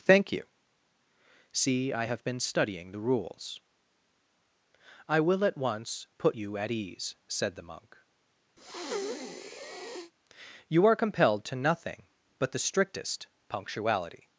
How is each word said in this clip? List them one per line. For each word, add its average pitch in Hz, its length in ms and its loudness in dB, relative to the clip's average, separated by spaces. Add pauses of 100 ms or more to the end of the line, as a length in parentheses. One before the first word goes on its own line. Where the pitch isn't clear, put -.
Thank 190 260 8
you... - 160 -6 (1040)
see, 131 420 0
I 117 120 0
have 117 200 -4
been 127 160 -4
studying 92 540 -2
the 104 80 -8
rules."" 113 580 -2 (1500)
I 156 100 4
will 185 240 4
at 202 140 2
once 117 500 -4 (120)
put 147 180 2
you 104 220 -6
at 107 160 -2
ease," 101 420 -6 (140)
said 101 260 -4
the 92 80 -12
monk. 82 340 -18 (2750)
You 170 160 6
are 220 100 6
compelled 135 480 2
to - 120 -6
nothing 139 480 -2 (340)
but - 140 0
the 131 60 -4
strictest - 680 -2 (240)
punctuality. 101 760 -2 (140)